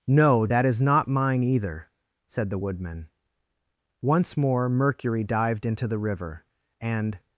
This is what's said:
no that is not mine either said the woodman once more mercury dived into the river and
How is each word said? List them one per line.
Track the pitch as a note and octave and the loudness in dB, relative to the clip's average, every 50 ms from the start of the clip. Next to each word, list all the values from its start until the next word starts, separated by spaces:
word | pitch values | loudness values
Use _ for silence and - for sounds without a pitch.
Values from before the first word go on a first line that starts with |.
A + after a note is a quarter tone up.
| _ | _
no | - C3 D3+ D3+ D3 B2+ A2+ A2 | 4 4 6 6 6 4 4 2
that | G#2 A#2+ - B2+ | 2 2 2 4
is | C3+ A#2 A2 | 2 2 2
not | C3+ C#3 C#3+ D3+ - - | 2 2 2 2 2 0
mine | C3+ C3+ C3+ C3+ C3 B2+ B2 | -2 0 0 0 0 0 2
either | B2 C3 B2 G2+ F2+ D#2 D#2+ - _ _ _ _ _ _ _ _ | 2 0 0 0 -2 -8 -8 -12 _ _ _ _ _ _ _ _
said | _ - B2 G#2+ G2 | _ -6 -4 -4 -4
the | G2+ | -4
woodman | F#2+ G2 G2 F#2+ F2+ F#2 E2+ E2 E2 D#2+ - _ _ _ _ _ _ _ _ _ _ _ _ _ _ _ _ _ _ | -4 -4 -4 -6 -6 -8 -8 -8 -10 -12 -14 _ _ _ _ _ _ _ _ _ _ _ _ _ _ _ _ _ _
once | - C3 D3+ F3 F3 - - | -2 0 2 2 2 0 0
more | D3+ C#3+ C3+ B2+ B2 B2 B2+ | 0 0 2 2 2 0 0
mercury | B2 B2+ C3+ C#3+ C3 - - A#2+ A2+ A2+ | 0 2 2 0 0 -2 -4 -2 -2 -2
dived | A2 G2+ A#2 A2 A2+ A2+ A#2 G#2+ - | -2 -2 0 0 0 0 -2 -2 -2
into | A#2 A2 - B2+ | -4 -2 -2 -2
the | G#2+ A2 G#2+ | -4 -4 -2
river | G#2 G#2+ G2+ F2 F2+ E2 D2+ D2+ _ _ _ _ _ _ _ _ | -2 -4 -4 -4 -6 -10 -10 -14 _ _ _ _ _ _ _ _
and | A#2 A2+ A#2 A2 G#2+ G#2+ G2+ F2+ _ _ _ | -6 -4 -4 -2 -4 -4 -6 -8 _ _ _